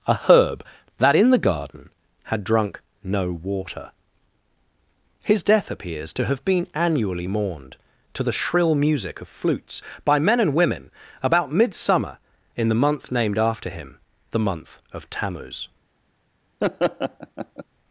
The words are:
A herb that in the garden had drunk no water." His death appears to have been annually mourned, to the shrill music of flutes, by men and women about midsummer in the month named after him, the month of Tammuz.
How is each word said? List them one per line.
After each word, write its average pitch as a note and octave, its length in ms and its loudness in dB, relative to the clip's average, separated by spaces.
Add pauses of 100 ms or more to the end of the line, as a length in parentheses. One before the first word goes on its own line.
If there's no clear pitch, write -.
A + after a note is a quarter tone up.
A A#2 80 4
herb F#2+ 500 4 (320)
that C#3+ 180 4
in G#3+ 140 4
the B3+ 80 6
garden D2 540 -2 (320)
had A2 200 -4
drunk G#2+ 380 0 (220)
no F#2+ 280 0
water." F2 600 -8 (1300)
His G3+ 220 2
death G#3+ 260 2
appears D#2+ 440 -8
to A#2+ 120 -2
have B2+ 180 -2
been F#3 300 0
annually A2+ 540 0
mourned, F#2 500 -4 (380)
to - 100 -4
the A#2+ 80 0
shrill E3+ 440 0
music C#3+ 460 0
of - 60 -12
flutes, - 540 -4 (240)
by D3 140 4
men G#3 200 2
and F3+ 140 2
women G#2 380 0 (300)
about D3 300 2
midsummer E3 680 0 (360)
in A2+ 140 0
the A2+ 60 2
month C#3+ 360 0
named A2 280 0
after A2 320 0
him, D2+ 260 -12 (360)
the A2+ 60 0
month F#2 380 -4 (160)
of E2+ 160 -12
Tammuz. D2+ 600 -8 (2250)